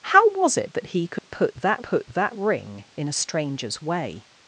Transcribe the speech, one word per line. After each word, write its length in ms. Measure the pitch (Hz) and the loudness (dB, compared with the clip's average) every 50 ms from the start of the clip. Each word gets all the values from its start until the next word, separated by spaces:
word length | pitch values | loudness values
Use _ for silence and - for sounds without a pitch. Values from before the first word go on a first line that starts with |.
How 280 | - - - 392 466 415 392 | -4 8 8 8 8 8 4
was 220 | 381 370 294 - | 4 2 2 2
it 160 | - 104 - - | 2 -2 -2 -6
that 140 | - - | -6 -6
he 200 | - - 180 170 | -2 -2 -2 -2
could 240 | 175 - - - _ | -2 -6 -10 -10 _
put 300 | - - - 143 - - | -2 0 0 0 0 0
that 180 | - 190 202 - | 0 0 0 0
put 320 | 240 - 196 156 - - - | -2 -2 -2 -2 -2 -2 -2
that 180 | 175 196 - 233 | -2 -2 -2 -2
ring 480 | 208 196 214 185 117 98 101 101 101 104 _ _ | -2 -2 -2 -2 -2 -4 -10 -14 -14 -16 _ _
in 120 | - 147 | -6 -6
a 60 | 147 147 | -4 -2
stranger's 680 | - - - - 165 151 143 139 127 131 107 - - | -4 -4 -2 -4 -4 -4 -4 -6 -6 -6 -8 -8 -8
way? 420 | 151 156 170 175 147 107 80 101 - _ _ _ _ | -6 -4 -4 -4 -4 -6 -8 -12 -16 _ _ _ _